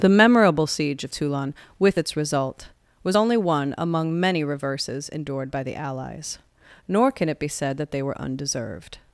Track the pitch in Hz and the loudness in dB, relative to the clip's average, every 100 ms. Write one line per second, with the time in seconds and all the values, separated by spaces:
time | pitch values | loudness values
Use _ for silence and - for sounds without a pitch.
0 | 190 202 226 240 202 156 156 - 147 135 | 8 8 8 8 6 4 0 0 -2 -4
1 | - - 147 143 139 - - _ 196 180 | -8 -4 -4 -2 -4 -8 -20 _ 2 2
2 | 151 - 147 143 131 - - _ _ _ | -2 -4 -2 -2 -2 -8 -20 _ _ _
3 | 185 202 226 233 180 151 139 - 170 165 | 0 2 4 2 2 0 0 -2 -2 0
4 | 160 165 185 175 143 143 139 139 - 131 | 0 0 0 0 -2 -4 -4 -4 -6 -8
5 | - 151 147 135 135 139 131 - 147 131 | -8 -10 -6 -6 -6 -6 -6 -8 -8 -8
6 | 127 - 151 - _ _ _ - - 196 | -10 -12 -12 -14 _ _ _ -20 -2 2
7 | 247 - 160 147 147 - 139 135 151 139 | 2 2 -2 -2 -6 -4 -4 -4 -4 -4
8 | 139 - 143 131 143 131 110 82 - - | -4 -6 -8 -6 -4 -4 -6 -10 -14 -20
9 | _ | _